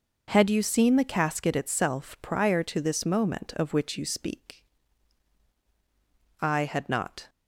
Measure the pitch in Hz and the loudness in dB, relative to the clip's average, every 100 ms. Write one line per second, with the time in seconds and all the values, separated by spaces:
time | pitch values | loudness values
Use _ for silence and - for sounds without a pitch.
0 | _ _ - 202 202 214 208 - 233 262 | _ _ 2 4 6 2 2 4 6 4
1 | 262 190 156 - 170 143 - - 165 135 | 2 0 -2 0 -2 -2 -4 0 0 0
2 | - - - 165 208 175 165 170 151 151 | -8 -18 -6 0 2 2 0 -2 -2 -2
3 | 165 202 208 - - - 156 151 - - | -2 0 0 -2 -8 -4 0 0 -2 -8
4 | 147 - - - - - _ _ _ _ | -8 -6 -8 -8 -14 -20 _ _ _ _
5 | _ _ _ _ _ _ _ _ _ _ | _ _ _ _ _ _ _ _ _ _
6 | _ _ _ _ 156 151 147 143 139 123 | _ _ _ _ 0 0 0 -4 -2 -2
7 | - - - _ | -2 -10 -20 _